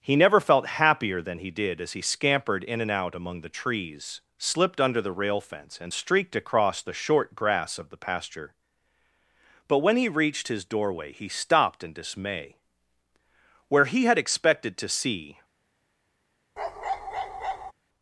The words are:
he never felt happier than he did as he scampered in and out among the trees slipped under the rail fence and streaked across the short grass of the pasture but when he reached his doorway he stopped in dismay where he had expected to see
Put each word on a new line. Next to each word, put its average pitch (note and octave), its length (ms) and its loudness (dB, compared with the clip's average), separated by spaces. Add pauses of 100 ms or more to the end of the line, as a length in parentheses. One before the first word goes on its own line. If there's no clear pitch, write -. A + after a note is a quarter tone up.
he C#3 120 2
never F#3+ 240 8
felt - 420 4
happier A#2+ 400 4
than F2 160 -8
he F2+ 140 -10
did F2+ 280 -4
as F2 140 -8
he F#2 80 -8
scampered B2+ 640 0
in A#2 180 -6
and A2 80 -2
out F#2+ 240 -2
among F2 280 -10
the E2 80 -14
trees F2 720 -8 (180)
slipped F3 420 0
under B2+ 180 2
the G2+ 120 -2
rail G2+ 280 -2
fence D2 400 -14
and F2 140 -10
streaked - 460 -2
across G#2 440 0
the F2+ 120 -12
short - 420 0
grass G2+ 420 -2
of E2 120 -14
the F2+ 80 -20
pasture E2 580 -10 (1120)
but C#3 120 4
when G3+ 180 4
he B3 120 2
reached D3+ 380 -2
his G#2 180 -6
doorway F#2+ 460 -4
he G#2 160 -12
stopped - 560 2
in E2 100 -12
dismay E2+ 600 -8 (1120)
where C#3+ 180 6
he A#3+ 200 0
had A3+ 120 6
expected D3 600 0
to G2 120 -8
see E2 500 -4 (2750)